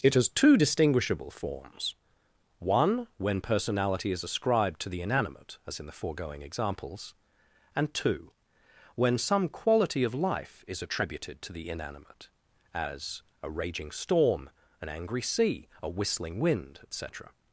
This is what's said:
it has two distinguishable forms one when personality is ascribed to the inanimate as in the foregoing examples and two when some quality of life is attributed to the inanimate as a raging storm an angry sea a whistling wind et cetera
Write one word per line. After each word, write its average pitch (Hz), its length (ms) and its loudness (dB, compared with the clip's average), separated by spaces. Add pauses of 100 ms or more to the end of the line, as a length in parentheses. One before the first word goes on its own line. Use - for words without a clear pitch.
it 127 120 6
has 123 140 6
two 285 280 8
distinguishable 127 760 4
forms - 680 -8 (600)
one 165 580 2
when 98 240 0
personality 101 720 0
is 90 100 -4
ascribed 107 580 0
to - 80 -6
the 90 120 -6
inanimate 90 560 -2 (100)
as - 140 -10
in 76 60 -10
the - 120 -16
foregoing 80 420 -6
examples 92 760 -6 (600)
and 147 180 0
two 85 380 0 (640)
when 123 240 4
some 196 300 2
quality 208 560 2
of 113 100 -2
life 147 540 -4
is 92 120 -8
attributed 80 600 -6
to - 120 -14
the 82 160 -8
inanimate 73 600 -10 (440)
as 71 500 -6 (200)
a 78 80 -8
raging 80 400 -6
storm 135 600 2 (300)
an 80 60 -8
angry 87 340 -6
sea 185 460 -2 (160)
a 78 60 -4
whistling 87 500 -4
wind 104 420 -2
et - 120 -16
cetera - 400 -12 (200)